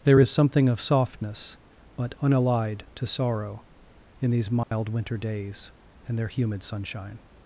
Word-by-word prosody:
There 135 Hz, -2 st, +9 dB
is 135 Hz, -3 st, +8 dB
something 145 Hz, -3 st, +5 dB
of 120 Hz, -3 st, +1 dB
softness, 115 Hz, -7 st, +1 dB, 0.4 s
but 120 Hz, 0 st, -5 dB
unallied 125 Hz, -6 st, +2 dB
to 125 Hz, -, -5 dB
sorrow, 110 Hz, -5 st, -2 dB, 0.6 s
in 125 Hz, -2 st, +1 dB
these 120 Hz, -2 st, 0 dB
mild 110 Hz, -2 st, -1 dB
winter 115 Hz, 0 st, -3 dB
days 105 Hz, -1 st, -6 dB, 0.4 s
and 115 Hz, -2 st, -4 dB
their 115 Hz, -1 st, -2 dB
humid 105 Hz, -2 st, -3 dB
sunshine. 105 Hz, +1 st, -8 dB
115 Hz, 145 wpm, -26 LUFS, 105-125 Hz, 0.6 s, There